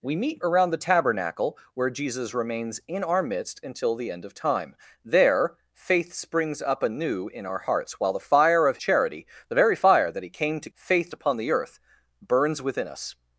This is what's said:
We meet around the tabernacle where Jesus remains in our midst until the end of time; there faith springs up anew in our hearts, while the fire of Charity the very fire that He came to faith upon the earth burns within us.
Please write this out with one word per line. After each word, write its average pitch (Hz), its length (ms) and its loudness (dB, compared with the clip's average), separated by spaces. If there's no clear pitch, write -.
We 139 140 -6
meet 262 260 -4
around 180 300 2
the 160 60 -2
tabernacle 123 800 0
where 127 160 -2
Jesus 123 440 -6
remains 117 540 -4
in 190 160 -6
our 175 180 0
midst 104 420 -6
until 117 320 -2
the 117 160 -6
end 90 140 -10
of 98 80 -14
time; 92 420 -4
there 135 520 4
faith 180 400 -2
springs 156 480 -4
up 139 220 -2
anew 113 440 -2
in 110 180 -10
our 95 140 -4
hearts, - 400 -4
while 95 140 0
the 95 60 -4
fire 156 480 4
of 131 100 0
Charity 87 500 0
the 113 80 -4
very 190 200 4
fire 123 360 4
that 92 120 -8
He 90 60 -12
came 156 300 -4
to 123 140 -14
faith 175 400 -2
upon 135 260 -2
the 120 140 -2
earth - 280 -4
burns 139 400 0
within 127 260 -4
us. - 280 -14